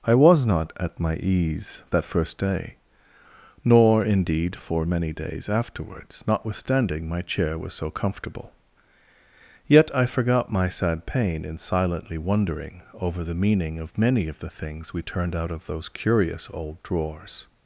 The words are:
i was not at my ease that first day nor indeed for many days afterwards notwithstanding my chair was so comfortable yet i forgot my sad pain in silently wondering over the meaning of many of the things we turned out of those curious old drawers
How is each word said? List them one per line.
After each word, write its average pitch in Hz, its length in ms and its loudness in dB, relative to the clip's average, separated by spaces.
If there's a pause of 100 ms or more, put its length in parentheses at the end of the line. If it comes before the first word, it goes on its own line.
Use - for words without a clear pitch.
i 113 120 4
was 143 320 8
not 82 320 0
at - 200 -6
my 80 180 0
ease 87 720 0
that 85 140 2
first - 340 -2
day 98 380 -4 (840)
nor 113 400 8
indeed 90 520 2
for 82 280 -2
many 85 300 0
days 78 340 -8
afterwards - 800 -6
notwithstanding 107 800 -2
my 85 140 -2
chair 82 380 -2
was 85 160 -6
so 80 160 -4
comfortable - 600 -6 (1160)
yet 151 260 6
i 127 140 2
forgot 123 440 0
my 92 180 2
sad 85 360 -2
pain 85 400 -2
in 82 140 -8
silently 90 580 -2
wondering 87 640 -2 (140)
over 87 280 -4
the 82 120 -4
meaning 87 420 0
of 80 220 -8
many 113 280 2
of 78 120 -10
the 82 100 -8
things 80 420 -10
we 82 120 -6
turned 87 320 -4
out 85 160 -2
of 82 160 -10
those 80 200 -6
curious 92 640 0
old 80 300 -10
drawers 78 680 -6 (180)